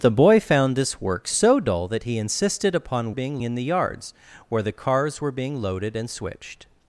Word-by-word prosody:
The 125 - +7
boy 210 - +8
found 140 -10 +2
this 135 0 -1
work 90 -2 -4
so 250 +6 +5
dull 90 - -2
that 115 0 -4
he 120 0 -4
insisted 195 - 0
upon 120 -9 -3
being 130 +4 -5
in 120 0 -4
the 125 - -4
yards, 175 +7 -2 0.4
where 115 -1 -1
the 105 0 -4
cars 135 +5 -1
were 145 -1 -2
being 135 0 -6
loaded 100 +3 -4
and 115 +1 -6
switched. - - -11
130 Hz, 200 wpm, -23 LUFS, 110-150 Hz, 0.4 s, boy